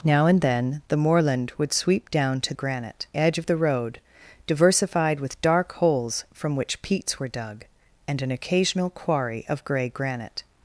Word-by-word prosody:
Now 150 -1 +5
and 180 +2 +6
then 130 +2 0
the - - 0
moorland 150 -5 +3
would 150 -2 0
sweep 185 +2 +2
down 135 -4 0
to - - -1
granite 130 -5 -6
edge 160 +2 +3
of 165 - -6
the 175 - +2
road, 135 -8 -1 0.5
diversified 170 -2 +4
with 135 +1 -8
dark 170 +2 +3
holes 130 -10 +1
from 150 -2 -4
which 130 -2 -3
peats 195 -1 -2
were 135 - -5
dug, 110 -2 -10 0.4
and 140 -1 -3
an 130 - -3
occasional 180 +6 0
quarry 135 -10 -3
of 150 -1 -4
gray 130 -3 -1
granite. 125 -2 -6
145 Hz, 170 wpm, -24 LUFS, 130-165 Hz, 0.5 s, and